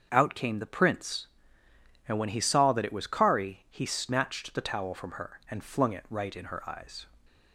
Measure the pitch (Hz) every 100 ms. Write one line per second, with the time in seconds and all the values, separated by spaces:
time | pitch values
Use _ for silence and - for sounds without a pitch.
0 | _ 123 143 - 123 107 110 - 180 101
1 | - - - _ _ _ _ _ _ _
2 | - 107 107 110 - 147 139 117 104 104
3 | - - 214 127 98 98 _ - 135 -
4 | - 127 131 - - - - 107 95 90
5 | 92 - - - - 107 - - 123 90
6 | - 107 101 90 87 90 - - - -
7 | - _ _ _ _